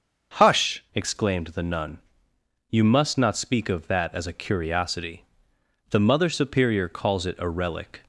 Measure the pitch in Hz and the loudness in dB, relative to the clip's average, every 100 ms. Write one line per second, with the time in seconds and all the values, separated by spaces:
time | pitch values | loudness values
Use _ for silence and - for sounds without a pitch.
0 | _ _ _ - 208 - - - _ 110 | _ _ _ 4 6 6 -2 -6 _ -6
1 | - - 107 92 80 82 85 85 76 78 | -6 -2 0 0 -4 -6 -4 -4 -6 -12
2 | _ _ _ _ _ _ _ 113 107 131 | _ _ _ _ _ _ _ 2 4 4
3 | 151 - 117 - - 120 - 90 - 92 | 2 2 0 0 -2 -2 -2 -4 -2 -2
4 | 82 - 82 - - 98 80 85 90 - | -2 -6 -8 -10 -4 -2 0 -2 -2 -6
5 | 85 85 _ _ _ _ _ _ _ 107 | -8 -14 _ _ _ _ _ _ _ 2
6 | 104 147 175 - 139 135 123 104 87 - | 4 4 0 0 0 2 2 0 -2 -2
7 | 107 98 90 - 87 85 87 82 82 - | -2 0 -4 -4 -4 -2 -4 -6 -12 -18